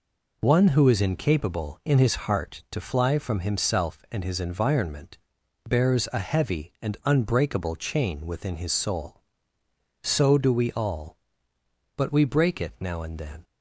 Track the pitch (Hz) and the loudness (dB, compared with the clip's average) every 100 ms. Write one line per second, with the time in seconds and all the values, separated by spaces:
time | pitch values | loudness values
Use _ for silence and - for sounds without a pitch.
0 | _ _ _ _ 113 160 196 143 135 104 | _ _ _ _ 2 6 6 6 6 4
1 | 98 92 - 151 104 85 76 - - 135 | 2 0 0 0 0 -4 -8 -8 2 4
2 | 131 - - 101 - - _ 110 - 127 | 4 0 -2 -2 -2 -14 _ -10 -4 0
3 | 127 139 - 104 95 101 - 104 85 - | 0 0 -2 -2 -2 -2 0 0 -2 -6
4 | _ 110 90 90 87 90 113 147 87 71 | _ -6 -4 -4 -4 -2 0 0 -2 -6
5 | - - _ _ _ _ - 120 127 127 | -16 -20 _ _ _ _ -2 0 2 2
6 | - 117 95 160 127 85 78 _ 113 104 | 0 -4 -2 -2 0 -4 -6 _ -6 -4
7 | 143 143 107 120 143 95 85 80 - 156 | 0 2 2 0 0 -2 -4 -6 -4 -2
8 | 110 76 80 85 98 82 87 - 107 90 | -2 -4 -6 -6 -6 -6 -4 -2 -2 -4
9 | - _ _ _ _ _ _ _ _ _ | -6 _ _ _ _ _ _ _ _ _
10 | - - 139 143 131 120 120 - 107 80 | -2 2 4 4 4 2 0 -2 -4 -4
11 | 76 _ _ _ _ _ _ _ _ - | -10 _ _ _ _ _ _ _ _ -6
12 | 135 147 139 143 175 175 82 - 92 85 | 0 2 2 2 0 -2 -8 -6 -6 -4
13 | 80 80 73 76 - _ | -6 -8 -10 -12 -18 _